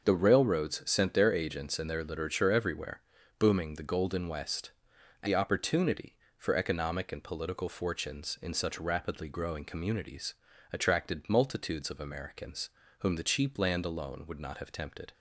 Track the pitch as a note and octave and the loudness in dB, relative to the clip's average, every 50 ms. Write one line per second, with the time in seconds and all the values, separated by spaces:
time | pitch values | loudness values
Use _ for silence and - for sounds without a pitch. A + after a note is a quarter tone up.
0 | _ G#2 F#2+ E2+ F2+ G2+ B2 C3+ C3+ A2+ F2 D#2 D2+ D2 - - - - - - | _ 6 4 6 8 8 8 8 8 6 4 2 0 -2 -4 -6 -4 -2 2 2
1 | G2 F#2 - F#2+ G2+ A2+ G2+ E2+ D#2+ D#2 D2 C#2+ C#2+ D2 - - D#2+ D#2 D#2+ D#2+ | 2 4 4 4 4 6 4 2 -2 -2 -4 -6 -6 -4 -4 -4 -4 -2 -2 -4
2 | D#2+ D2+ D#2 D2+ D#2+ D#2 - - G2+ F#2+ G#2 A#2 G#2+ F#2 D2 B1 - - - - | -4 -4 -4 -4 -4 -4 0 2 4 4 4 4 2 0 -2 -2 -6 -10 -10 -12
3 | _ _ _ - - _ _ _ G#2+ G#2+ G2+ F#2 E2 D#2 D2+ D2+ D2+ C#2+ F2 F2+ | _ _ _ -20 -20 _ _ _ 6 6 6 6 0 -2 -6 -8 -4 -2 0 0
4 | F#2+ F2+ F#2 F2+ F2 E2+ D#2 D2 C#2 - - - - - _ _ _ _ _ _ | 2 0 0 -2 -2 -2 -4 -6 -4 -6 -6 -8 -8 -14 _ _ _ _ _ _
5 | - - _ _ - G2+ F#2+ F#2 G2 - G2+ F#2 - - - E3 F#3 D3+ G2 - | -20 -20 _ _ 0 2 2 2 4 2 0 0 2 0 2 2 2 2 0 -2
6 | - - _ _ _ _ _ _ - - - - - - F2+ E2 E2 E2 E2+ F#2 | -6 -14 _ _ _ _ _ _ 0 0 2 2 2 0 0 0 0 0 -2 -2
7 | F#2 - - D2+ - - F2 D#2 D#2+ E2 - - F2+ E2+ - - F2 F2 E2 - | -4 -4 -8 -10 -8 -8 -6 -4 -4 -4 -4 -4 -6 -6 -4 -4 -4 -2 -2 -2
8 | - - D2 C#2+ D2 - - - - F2 E2 - - E2 - - E2+ E2+ E2+ F2 | -6 -6 -8 -8 -8 -8 -8 -8 -8 -6 -4 -2 -2 -2 -4 -4 -2 -2 -2 -2
9 | - - F2 - E2 D2+ C#2 E2+ E2+ E2+ D#2+ D2+ D2+ - - E2 E2+ G2 A2+ G#2 | -2 -4 -6 -6 -10 -8 -6 -4 -4 -4 -4 -6 -8 -8 -6 -4 -2 -2 -2 -2
10 | - - - - - - - _ _ _ - - - _ - - - - F2 E2+ | -4 -8 -12 -10 -10 -10 -10 _ _ _ -20 -20 -14 _ -6 0 2 2 2 2
11 | - - F2+ D2+ - - G#2 A#2 C3+ C#3 - - - - E2 D2+ - - - C2 | 0 -4 -6 -6 0 2 4 4 4 2 -2 -6 -4 -4 -4 -4 -4 -8 -8 -8
12 | D2+ C#2+ C#2+ C#2+ C#2+ D2 - - - - D2 - - - _ _ _ - _ _ | -8 -8 -8 -10 -10 -12 -12 -12 -14 -12 -10 -10 -10 -10 _ _ _ -20 _ _
13 | - G2 F2 E2 E2 - - - C3+ C3+ C#3 - F#2+ F#2 F2+ F2+ E2+ E2+ E2 D#2+ | -2 0 0 0 0 0 2 2 0 0 2 0 2 2 2 0 0 -2 -4 -4
14 | D2 C#2 C2 C#2 D#2 D#2 D#2+ C#2+ D2 C2+ C#2 - - - - - D#2 C#2+ - - | -4 -6 -8 -10 -8 -10 -8 -8 -8 -8 -8 -8 -10 -8 -6 -8 -8 -8 -8 -12
15 | - - _ _ | -14 -14 _ _